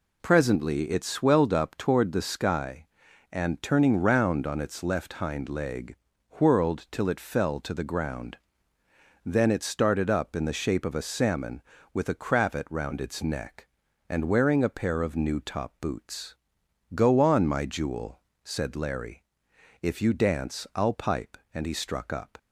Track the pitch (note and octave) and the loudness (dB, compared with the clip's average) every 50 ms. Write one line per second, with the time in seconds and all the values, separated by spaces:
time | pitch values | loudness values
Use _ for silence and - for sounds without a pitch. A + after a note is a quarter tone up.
0 | _ _ _ _ - - F3 E3+ C#3+ B2 G#2+ D#2+ D2 D#2 D2 D2 D#2 D2+ F2 F2 | _ _ _ _ 2 6 6 6 8 6 2 2 2 0 0 -2 -2 0 -2 -2
1 | - - - - - C3+ C#3+ D#3 D3+ A2 F#2 D#2+ D#2 - - - - - C3 B2 | -2 -4 -6 0 4 4 6 6 4 4 2 0 0 -2 -6 -4 0 2 2 4
2 | A#2 F2+ D#2 F#2 - - - - - G2+ F2 D#2 C2+ C2 C2 D#2 D#2 _ _ _ | 2 2 0 -2 -2 -4 -4 -2 0 0 0 0 -2 -6 -10 -14 -20 _ _ _
3 | _ - - _ _ _ - F2+ F2 E2+ D#2+ - - - C#3+ C#3+ C#3+ C#3 A2+ F2+ | _ -20 -20 _ _ _ -6 -2 -2 -2 -2 -2 -2 0 2 4 4 4 4 4
4 | F2 G#2 B2 B2+ A#2 F#2 D#2+ D2 C2 D2+ D2 D2+ D2 - - - - F2 F#2 F2 | 4 4 4 4 4 2 0 0 -2 -2 -4 -4 -6 -6 -8 -6 -4 -2 -2 -2
5 | - - - - F#2 D#2 D2 C#2+ C2+ C2 D2 D2+ D2 C2+ B1 B1+ B1+ B1 - _ | -4 -8 -10 -6 -6 -4 -4 -6 -6 -6 -6 -6 -6 -6 -6 -8 -10 -12 -16 _
6 | _ _ _ _ _ _ - - D3+ D#3+ C3+ G2+ E2+ E2 E2 - - _ - - | _ _ _ _ _ _ -2 2 4 4 6 4 4 2 0 -4 -8 _ -4 -2
7 | G#2 F#2 E2+ - - - - B2 G2+ D#2+ D2 C#2 - - F2 - E2 C#2+ E2 F2 | -2 -2 -2 -4 -8 -4 -2 0 0 0 -2 -4 -6 -6 -6 -6 -4 -4 -2 -2
8 | D#2+ C#2+ C2 B1 A#1+ A#1+ - _ _ _ _ _ _ _ _ _ _ _ _ _ | -2 -4 -6 -8 -10 -12 -14 _ _ _ _ _ _ _ _ _ _ _ _ _
9 | _ _ _ _ _ - F2 A2+ A2+ A2+ G#2+ F#2+ - - - - A2+ G#2+ G#2 G2 | _ _ _ _ _ -2 2 4 4 4 4 2 0 -6 0 2 2 2 4 2
10 | F#2+ F#2 A2 F2 D2 _ - F2 D#2 D#2 D2+ - - A2 F#2+ F2+ - E2+ D2 D#2 | 2 2 2 0 0 _ -4 -2 -2 -2 -2 -2 0 0 0 0 0 -2 -4 -4
11 | - - - - C3 A2 F2 C#2+ B1+ A#1+ B1 B1+ _ _ - - - _ _ F#2+ | -6 -6 -2 0 0 0 0 -2 -4 -8 -10 -12 _ _ -20 -20 -20 _ _ -4
12 | F2 - E2+ _ - - B2+ A#2+ A2 F#2+ - C#2+ C#2 - D#2 D#2+ D2 C#2 C#2 C#2 | -2 -2 -4 _ -2 0 2 2 2 2 -2 -6 -8 -6 -6 -6 -4 -4 -6 -6
13 | C2+ B1+ - - - D#2+ D2+ C2 G#1+ - _ - - _ _ _ _ _ _ _ | -8 -8 -8 -4 -2 -2 -2 -4 -6 -12 _ -20 -20 _ _ _ _ _ _ _
14 | _ _ - E2 D#2 E2 G2 A#2 C3 C#3+ D3 C#3+ B2+ A2 _ - - F#2 E2 E2 | _ _ -4 -4 -2 0 2 2 2 4 2 2 2 0 _ -4 -4 -2 0 0
15 | E2+ D#2+ D2+ D#2+ D#2 D2+ D2+ D2 - - - D2+ C2 - _ _ - D#2+ B1+ - | -2 -2 -2 0 0 0 0 -2 -4 -6 -8 -8 -8 -8 _ _ -6 -6 -6 -6
16 | _ - - - - - - _ _ _ _ _ _ _ _ _ _ _ F2+ F2 | _ -14 -14 -14 -14 -16 -18 _ _ _ _ _ _ _ _ _ _ _ 0 4
17 | A2+ B2 C3 B2+ C#3+ D#3+ D#3 A#2+ F2 D2+ C#2+ C#2 C#2+ C2 - - D#2 C#2 B1+ A1+ | 4 6 6 6 6 6 6 4 4 2 2 0 -2 -4 -4 -4 -4 -4 -4 -6
18 | A#1 A1 - _ _ _ _ _ _ - - - D#2 C2 - D#2 D2+ C#2+ C2+ B1+ | -8 -10 -12 _ _ _ _ _ _ -8 -4 -4 -4 -4 -4 -6 -4 -4 -4 -6
19 | A#1 A#1 B1 - _ _ _ _ _ _ _ _ - - _ _ - E2+ D#2+ - | -8 -10 -14 -18 _ _ _ _ _ _ _ _ -20 -20 _ _ -4 -4 -2 2
20 | G#2 A2+ A2+ - A2 G2+ E2+ C#2 C2 B1+ - - - - _ - G2+ A#2 A#2 - | 2 2 4 4 2 2 2 0 -4 -6 -10 -12 -14 -8 _ 0 0 0 0 -2
21 | - - E2+ B1 A#1 _ - _ _ _ _ D#2+ D#2 E2 D2+ - - - D#2 C2 | -2 -2 -2 -2 -4 _ -20 _ _ _ _ -6 -4 -4 -4 -6 -6 -6 -6 -8
22 | - - D2+ C#2 - _ _ - _ _ | -6 -6 -8 -8 -8 _ _ -20 _ _